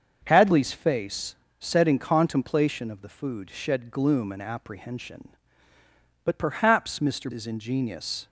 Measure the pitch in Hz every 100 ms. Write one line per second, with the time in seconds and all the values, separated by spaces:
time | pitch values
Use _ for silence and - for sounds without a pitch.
0 | _ _ - 165 208 165 123 - 165 127
1 | 101 - - - _ _ - 175 165 135
2 | - 160 165 139 - 151 147 - 113 101
3 | 101 - 143 113 87 - - 131 117 135
4 | 139 143 101 95 101 117 - 98 120 123
5 | - 85 - _ _ _ _ _ _ _
6 | _ _ - - 156 - 220 220 - -
7 | 147 - 135 120 110 110 110 131 120 82
8 | - - -